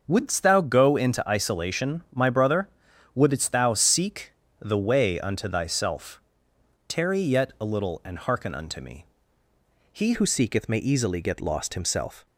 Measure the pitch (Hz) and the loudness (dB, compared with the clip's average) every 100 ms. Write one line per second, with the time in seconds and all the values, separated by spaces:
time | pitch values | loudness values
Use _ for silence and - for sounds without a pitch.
0 | - 202 285 - 190 196 151 123 139 143 | 2 0 0 0 4 4 6 6 6 6
1 | 123 123 - 104 - 92 87 - 131 165 | 2 0 -2 -2 -2 -2 -4 -4 -4 -6
2 | - 127 127 127 131 165 196 _ _ _ | -8 0 2 4 2 2 -4 _ _ _
3 | _ 123 147 135 - 123 123 107 - - | _ 2 2 4 0 2 2 2 2 2
4 | 196 - - _ _ _ 104 104 101 135 | -2 -8 -18 _ _ _ -2 0 2 2
5 | 107 87 98 98 101 90 82 - 101 78 | 2 0 -4 -6 -4 -4 -4 -4 -4 -4
6 | - - _ _ _ _ _ _ _ - | -12 -20 _ _ _ _ _ _ _ -4
7 | 175 196 175 127 135 - 107 104 98 82 | -2 -2 0 0 0 -6 -4 -2 -4 -6
8 | - 90 - 123 98 67 80 71 64 65 | -10 -8 -4 -4 -4 -8 -10 -12 -14 -18
9 | _ _ _ _ _ _ _ _ _ - | _ _ _ _ _ _ _ _ _ -4
10 | 214 226 202 - 117 110 - 110 127 139 | -2 0 0 2 0 0 -2 -2 0 0
11 | 110 87 95 87 80 76 - - 85 - | 0 -2 -4 -4 -4 -4 -4 -6 -4 -4
12 | 60 - _ | -6 -12 _